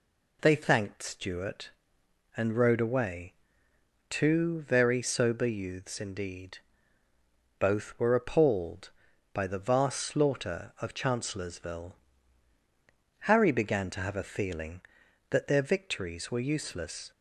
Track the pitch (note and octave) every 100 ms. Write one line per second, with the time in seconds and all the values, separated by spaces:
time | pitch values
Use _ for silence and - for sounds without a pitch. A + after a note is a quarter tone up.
0 | _ _ _ _ D#3 D3+ - B2+ G2+ -
1 | - - G2+ F2 G2 - - _ _ _
2 | _ _ _ - A2+ A2 A#2+ A#2 A2+ B2+
3 | G#2+ F2 F2 _ _ _ _ _ _ _
4 | _ - D3+ E3 E3+ E3 D3 B2 A#2+ B2
5 | - - A#2+ A#2 B2 G#2+ F#2 F#2 F#2 -
6 | G#2 G2 G2 F#2 F#2 - _ _ _ _
7 | _ _ _ _ _ _ G2 G#2 - -
8 | A#2+ B2 - - D3+ G2 E2+ F2+ - _
9 | _ _ _ - F#2+ F#2+ F#2+ B2+ C#3 -
10 | - D3 D3 B2+ G#2 F2 G#2 - A2+ -
11 | C3+ A#2+ - G#2+ F2 - E2+ E2+ F2 -
12 | _ _ _ _ _ _ _ _ _ _
13 | _ _ - A3+ G3+ B2 G#2 G#2 F#2+ F#2+
14 | F#2+ G2 - - G2 E2 D#2+ F2 _ _
15 | _ _ _ C3+ - C#3+ C#3 G3 _ -
16 | F2+ E2+ - A#2+ C3 D3+ - F2+ E2 -
17 | - _